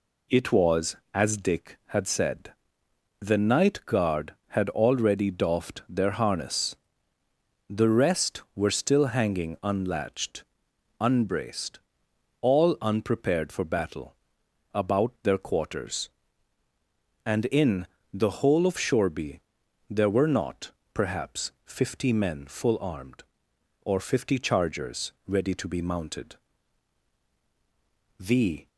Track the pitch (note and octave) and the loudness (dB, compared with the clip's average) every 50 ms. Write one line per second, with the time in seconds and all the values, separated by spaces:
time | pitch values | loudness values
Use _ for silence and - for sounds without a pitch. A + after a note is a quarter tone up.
0 | _ _ _ _ _ _ - B2+ B2+ - - G2+ F2 E2+ E2 E2 D#2+ - - - | _ _ _ _ _ _ 2 2 2 4 4 6 6 6 4 2 0 -4 -8 -10
1 | _ _ - F#2+ G#2+ G#2+ G#2+ G2+ F#2 F#2+ F2 E2 _ - - _ _ _ - G#2 | _ _ 0 0 2 2 0 -2 0 0 -2 -2 _ -16 -20 _ _ _ -4 -4
2 | F#2+ - - - F2 C#2+ B1+ - - - - _ _ _ _ _ _ _ _ _ | -2 -2 -2 -2 -2 -2 -2 -6 -12 -20 -20 _ _ _ _ _ _ _ _ _
3 | _ _ _ _ G2 F#2+ G#2+ G#2 G#2 G#2+ A#2+ D3+ F#3 G3+ - - _ - A#2 G2 | _ _ _ _ 0 0 2 2 4 4 4 4 4 2 2 -2 _ -2 0 2
4 | F2 D#2+ D2+ D2+ D2+ - - _ _ _ - A2 G2+ G2 - - A2 A#2+ C3+ B2+ | 2 2 0 -2 -4 -8 -14 _ _ _ -2 -2 -2 0 2 4 4 4 4 4
5 | A2+ G#2+ G2+ G2 G#2 G2+ F#2 - G2+ E2+ E2+ F2 - - - - - - F#2 F#2 | 4 2 4 2 0 -2 0 0 0 0 0 0 -2 -6 -16 -18 -16 -8 -2 0
6 | F#2 G2+ G2 A2 A#2 G#2 G2 E2 C#2 B1+ - - - - - _ _ _ _ _ | 0 0 0 0 0 0 0 -2 -4 -6 -6 -4 -4 -6 -8 _ _ _ _ _
7 | _ _ _ _ _ _ _ _ _ _ _ _ _ _ G#2 G2 A2+ A2 A2 A#2 | _ _ _ _ _ _ _ _ _ _ _ _ _ _ 0 2 2 4 6 4
8 | C3+ E3 F#3 - - - _ - - _ _ G2 G2+ G2+ - - - - C#3 C#3+ | 4 4 2 0 -2 -6 _ -10 -18 _ _ 0 0 0 0 0 0 2 2 4
9 | D3 B2 A2+ B2+ A2+ G#2 G2 F2+ E2 D#2+ E2 _ - G2+ G2+ G2 F#2 F2+ F2 D#2 | 4 2 0 0 0 0 0 -2 -4 -6 -8 _ -4 -2 -2 -2 -2 -2 -4 -4
10 | C#2 - _ - - - - - - _ _ _ _ _ _ _ _ _ _ _ | -6 -8 _ -10 -10 -10 -10 -20 -20 _ _ _ _ _ _ _ _ _ _ _
11 | A2 A#2+ C3 B2 A2+ F#2 F2+ D#2 B1 A#1 - - - - - - _ _ _ _ | 0 2 2 2 0 0 -2 -4 -4 -6 -10 -10 -10 -10 -12 -16 _ _ _ _
12 | _ _ _ _ _ _ _ _ - B2 C3+ D3+ E3 F3 D#3+ - - A2 G#2+ A2 | _ _ _ _ _ _ _ _ 2 2 4 4 4 4 2 0 0 0 0 0
13 | G#2+ - A#2 - - F#2+ F2+ E2 D#2 D2 - - F#2 D#2+ F2 E2+ E2 - - C#2+ | 0 -2 -4 -2 0 0 0 0 -2 -4 -4 -6 -4 -2 -2 -4 -4 -4 -8 -12
14 | B1+ B1+ _ _ _ _ _ _ _ _ _ _ _ _ - G#2 F#2+ F2+ G2+ G2 | -14 -14 _ _ _ _ _ _ _ _ _ _ _ _ -6 -6 -2 0 2 2
15 | A2 A#2+ _ _ _ G#2 G2 G2 - - G2 E2 D#2 - - D2 A#1+ - - - | 2 0 _ _ _ 0 0 0 0 -2 -2 -2 -2 -2 -6 -10 -8 -8 -8 -8
16 | - - _ _ _ _ _ _ _ _ _ _ _ _ _ _ _ _ _ _ | -8 -10 _ _ _ _ _ _ _ _ _ _ _ _ _ _ _ _ _ _
17 | _ _ _ _ _ A2+ G#2+ G#2+ A2 - - D3 D#3 B2+ G2+ F#2 F2+ _ _ _ | _ _ _ _ _ 0 0 0 0 0 2 2 4 4 2 0 -4 _ _ _
18 | _ _ - G2 A2 G#2 - - - C#3 D3 E3 F3 F#3 F3 - - - C#3 A2+ | _ _ -2 0 0 0 0 2 2 4 4 4 2 0 -2 -2 -2 0 2 2
19 | G2+ F#2 D2+ E2 D#2 C#2+ C#2 - _ _ _ _ _ _ _ _ _ _ G#2 G#2 | 2 2 0 -4 -8 -8 -10 -16 _ _ _ _ _ _ _ _ _ _ 0 2
20 | G#2+ G#2 G2 A#2+ D3 D#3+ C#3+ A2 D#2 B1+ - _ - - _ _ _ _ _ - | 2 4 4 4 2 4 2 0 0 -2 -8 _ -18 -18 _ _ _ _ _ -2
21 | G#2 F2+ F#2 F2 C#2 - _ - - - _ _ _ - - - C3 - - _ | -2 -2 -2 -6 -8 -8 _ -10 -10 -10 _ _ _ -18 -4 -2 -2 -2 -2 _
22 | - C3 A2+ G#2+ G2+ F2+ D#2 C#2+ C#2+ - - - - A#2+ A2+ - - F#2 D#2+ C#2 | -2 -2 0 0 -2 -2 -4 -6 -12 -16 -14 -2 0 0 0 0 -4 -6 -8 -8
23 | C2 C2 - - - _ _ _ _ _ _ _ _ _ _ _ _ - G2 F#2+ | -12 -16 -18 -20 -20 _ _ _ _ _ _ _ _ _ _ _ _ -2 -2 -2
24 | - - - B2 - - C#3 B2+ - - A#2+ F#2+ F2 D#2+ - D#2 C#2 B1 - - | 0 0 -2 -2 0 -2 -4 -4 0 0 2 2 2 0 -2 -6 -10 -8 -8 -10
25 | - - _ _ _ - F#2+ G2 F2+ F#2+ F#2 - - F2 F2 F2 E2+ F2 F2 F2 | -10 -12 _ _ _ -2 -2 0 0 -2 -4 -4 -6 -6 -6 -4 -4 -2 -4 -4
26 | D#2+ D#2 - C2+ B1 - - _ _ _ _ _ _ _ _ _ _ _ _ _ | -6 -8 -10 -12 -12 -14 -20 _ _ _ _ _ _ _ _ _ _ _ _ _
27 | _ _ _ _ _ _ _ _ _ _ _ _ _ _ _ _ _ _ _ _ | _ _ _ _ _ _ _ _ _ _ _ _ _ _ _ _ _ _ _ _
28 | _ _ _ _ F#2 F#2 A#2+ B2+ A#2 F#2 D#2 C#2+ - _ _ | _ _ _ _ -2 2 2 4 4 2 0 -4 -12 _ _